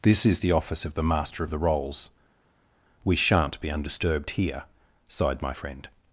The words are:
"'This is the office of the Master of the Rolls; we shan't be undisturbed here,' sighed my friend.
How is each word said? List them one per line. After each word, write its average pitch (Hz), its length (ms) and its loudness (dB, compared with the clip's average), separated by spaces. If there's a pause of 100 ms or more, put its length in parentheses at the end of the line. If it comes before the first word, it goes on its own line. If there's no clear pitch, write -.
"'This 107 220 6
is 101 140 6
the 90 120 0
office 80 320 0
of 78 120 -6
the 82 80 -2
Master 80 400 -2
of 78 80 -6
the 78 80 -4
Rolls; 73 520 -2 (960)
we 95 100 2
shan't 82 460 2
be 76 100 -6
undisturbed 76 600 0
here,' 69 360 -4 (440)
sighed 67 340 -2
my 67 120 -4
friend. 67 360 -12 (240)